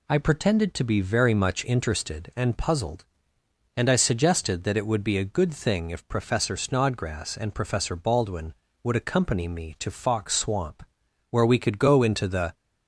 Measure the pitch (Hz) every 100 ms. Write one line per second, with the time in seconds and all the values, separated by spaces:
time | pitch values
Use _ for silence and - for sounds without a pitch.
0 | - 147 151 156 196 214 208 - 120 107
1 | 92 113 123 107 92 - - 123 117 104
2 | - 80 90 - 123 113 - 156 80 85
3 | _ _ _ _ _ _ _ - 123 127
4 | - 117 151 180 - 90 95 104 104 110
5 | 107 98 98 - 185 147 131 92 82 85
6 | _ 110 - 113 - 95 - 131 135 123
7 | 80 78 - - 104 - 107 101 - 87
8 | 113 120 107 87 80 - _ _ 120 117
9 | - 185 180 98 85 85 80 - - -
10 | - 117 - - - 104 82 - - _
11 | _ _ _ 117 117 123 - 104 139 143
12 | 117 104 98 92 85 - _ _